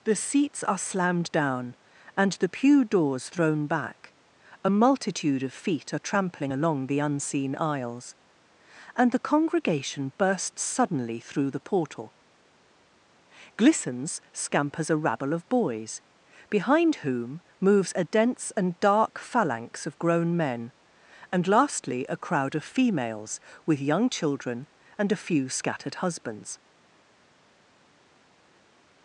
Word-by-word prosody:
The 220 0 +2
seats 285 +8 0
are 190 - 0
slammed 180 -3 0
down 130 -6 -1 0.4
and 195 0 +4
the 190 +2 0
pew 275 - +6
doors 150 - 0
thrown 155 -4 0
back; - - -5 0.5
a 195 - +3
multitude 200 - +3
of 130 -1 -5
feet - - -4
are 150 - -5
trampling 180 -9 -1
along 135 -1 -1
the 140 - 0
unseen 140 -1 -2
aisles, 130 -6 -4 0.8
and 245 -1 +5
the 255 - 0
congregation 195 - 0
bursts 190 -3 0
suddenly 130 - -1
through 140 +3 -3
the 145 - -6
portal. 170 -5 -4 1.4
Glistens 160 - +3
scampers 145 +3 -2
a 160 - +4
rabble 140 -1 -1
of 170 +2 -4
boys, 115 - -1 0.5
behind 295 - +3
whom 125 +4 -4 0.2
moves 195 -1 +5
a 185 - 0
dense 220 +9 +1
and 180 -3 -1
dark 210 +2 +4
phalanx 120 - -2
of 155 -3 -9
grown 170 0 +2
men, 125 -7 -2 0.6
and 180 -2 +1
lastly 210 - +3
a 170 - -2
crowd 140 -1 -2
of 155 - -3
females 120 - -1 0.2
with 155 -4 +1
young 155 - +2
children 135 - -3 0.3
and 210 0 0
a 200 - -1
few 140 -7 0
scattered 140 +3 -4
husbands. 120 - -6
160 Hz, 125 wpm, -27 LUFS, 135-200 Hz, 1.4 s, pew